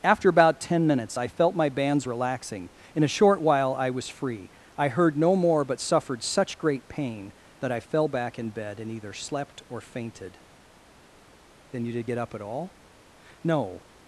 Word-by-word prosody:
"After 200 0 +6
about 165 -3 +7
ten 165 -1 +1
minutes 125 -5 0
I 120 0 -2
felt 170 +8 +2
my 160 -2 +3
bands 140 0 0
relaxing. 120 -6 -5 0.3
In 155 - +3
a - - +6
short 200 +2 +5
while 135 -4 +3
I 130 -1 -1
was 125 -1 -5
free; 115 -10 -8 0.3
I 145 0 +2
heard 165 -1 +3
no 170 +5 +5
more, 170 -5 +3
but - - -4
suffered 135 -8 0
such 195 -2 0
great 145 -6 -1
pain 110 -9 -8 0.3
that 135 -2 -3
I 115 -2 -3
fell 155 +4 +1
back 125 -3 -4
in 115 -2 -7
bed 105 -1 -9
and 110 0 -9
either 105 -3 -11
slept 140 +5 -7
or 120 -2 -10
fainted." 115 +3 -12 1.3
"Then 120 -2 -6
you 120 - -6
did 120 0 -6
get 120 -1 -4
up 115 -1 -6
at 110 - -9
all?" 145 - -8 0.7
"No." - - -1
130 Hz, 190 wpm, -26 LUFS, 115-155 Hz, 1.3 s, about